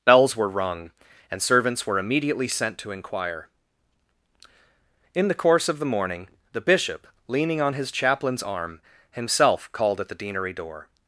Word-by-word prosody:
Bells 130 +1 +9
were 110 -3 0
rung, 90 -4 -5 0.4
and 95 +1 -7
servants 125 +2 +3
were 95 - 0
immediately 130 +5 0
sent 110 -5 -2
to 105 - -9
inquire. 95 -1 -7 1.7
In 185 +4 +1
the 180 - +2
course 165 -1 +4
of 165 -3 -2
the 155 - -3
morning, 95 -7 -3 0.2
the - - -5
bishop, - - +2 0.2
leaning 155 +3 -1
on 140 -1 +1
his 135 -1 -5
chaplain's 130 -1 +1
arm, 85 -5 -7 0.3
himself 120 -2 +2
called 105 -3 0
at - - -6
the - - -10
deanery 95 -2 -6
door. 80 -3 -12
120 Hz, 155 wpm, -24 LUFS, 95-140 Hz, 1.7 s, Bells